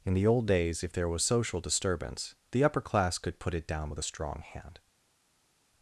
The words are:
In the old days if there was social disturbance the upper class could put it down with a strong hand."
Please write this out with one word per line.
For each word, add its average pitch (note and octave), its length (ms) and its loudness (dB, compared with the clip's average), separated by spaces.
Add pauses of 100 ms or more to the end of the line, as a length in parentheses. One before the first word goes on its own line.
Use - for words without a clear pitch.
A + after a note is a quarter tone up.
In F#2+ 120 0
the F#2+ 100 4
old A#2 220 4
days E2+ 360 2
if F2+ 100 -6
there F2 160 0
was E2+ 140 0
social A#2 380 0
disturbance D#2 720 -2 (200)
the B2 100 4
upper D3 180 4
class F#2+ 380 0
could - 180 -6
put F2 160 -4
it E2 140 -4
down D#2 240 -4
with D#2 100 -8
a D#2 60 -6
strong D#2 420 -8
hand." - 380 -16 (1000)